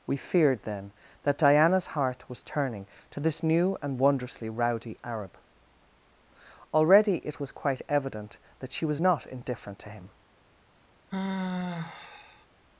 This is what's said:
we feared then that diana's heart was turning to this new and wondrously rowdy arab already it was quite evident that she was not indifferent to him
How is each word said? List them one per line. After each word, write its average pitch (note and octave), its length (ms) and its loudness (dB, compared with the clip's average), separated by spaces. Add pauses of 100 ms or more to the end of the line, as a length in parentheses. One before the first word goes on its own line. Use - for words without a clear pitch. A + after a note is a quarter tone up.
we C#3 100 -2
feared C#3+ 460 2
then G2+ 300 -8 (280)
that C#3+ 160 0
diana's D#3 500 4
heart C3 400 -4
was - 160 -10
turning A#2+ 440 -4 (240)
to - 80 -8
this D3+ 240 -2
new E3+ 400 2
and C#3 160 -4
wondrously B2+ 500 2
rowdy A#2 540 -2
arab A2 340 -8 (1400)
already F3+ 440 6
it - 220 -6
was C#3 120 -4
quite C3+ 360 -2
evident C3 520 -2 (200)
that B2+ 120 -8
she - 140 -2
was D3+ 160 0
not F3 260 2
indifferent A#2+ 540 -8
to G#2 100 -10
him G2+ 220 -14 (2750)